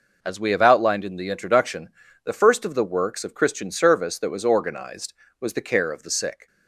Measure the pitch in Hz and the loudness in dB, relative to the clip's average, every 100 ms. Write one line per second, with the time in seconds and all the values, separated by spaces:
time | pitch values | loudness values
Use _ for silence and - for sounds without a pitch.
0 | _ _ 95 98 107 95 117 120 110 101 | _ _ -12 -4 0 6 6 6 4 0
1 | 98 92 92 98 92 123 - 87 82 _ | -6 -8 -6 -6 2 2 2 -10 -14 _
2 | _ _ - - 214 240 196 131 98 90 | _ _ -10 4 4 4 -4 -4 -2 -2
3 | 95 - - - 135 - 98 - 170 160 | -4 -6 -14 -2 -2 -2 -10 2 2 4
4 | 87 - 87 92 117 110 87 69 64 107 | 0 -4 -6 -2 0 0 0 -10 -14 -14
5 | - _ _ _ 120 - - 110 85 73 | -16 _ _ _ -8 -8 -2 0 0 -6
6 | 85 - 78 - _ _ | -8 -6 -6 -10 _ _